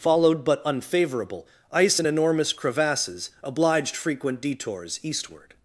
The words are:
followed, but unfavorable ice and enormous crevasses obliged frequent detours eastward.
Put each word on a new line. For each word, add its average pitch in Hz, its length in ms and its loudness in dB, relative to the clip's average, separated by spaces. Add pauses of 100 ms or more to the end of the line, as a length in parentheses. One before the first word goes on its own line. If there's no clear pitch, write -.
followed, 165 420 4
but 143 200 2
unfavorable 131 800 -2 (260)
ice 185 280 4
and 160 100 2
enormous 156 460 2
crevasses 131 760 -2 (120)
obliged 156 540 0
frequent 131 440 -4
detours 110 640 -6
eastward. - 520 -10 (100)